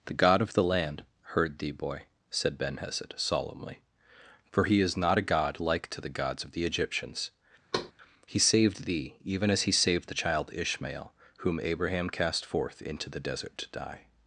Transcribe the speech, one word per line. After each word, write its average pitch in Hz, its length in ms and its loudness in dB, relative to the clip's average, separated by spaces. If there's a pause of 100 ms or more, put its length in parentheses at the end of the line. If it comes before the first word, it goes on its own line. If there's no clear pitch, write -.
"The - 100 -8
God 92 260 8
of 107 120 -2
the 101 100 6
land 87 400 0 (300)
heard 80 260 0
thee, 73 120 -4
boy," 71 320 -6 (280)
said - 280 -2
Ben 69 200 -4
Hesed - 400 -8
solemnly, - 640 -4 (720)
"for 98 140 4
he 101 160 6
is 92 180 2
not 90 220 4
a 98 100 2
god 78 320 2
like 80 300 0
to - 120 -10
the 69 100 -8
gods 67 340 -4
of 67 60 -14
the 85 140 -2
Egyptians. - 680 -4 (960)
He - 120 -4
saved 110 460 4
thee, 78 400 -4
even 95 260 0
as 98 120 4
he 98 100 2
saved 87 360 2
the - 60 -10
child 76 380 0
Ishmael, 71 600 -6 (260)
whom 85 220 0
Abraham 87 480 -2
cast - 380 -2
forth - 360 -4
into 76 280 -8
the 69 100 -8
desert 69 380 -8
to - 120 -12
die. 69 340 -10 (220)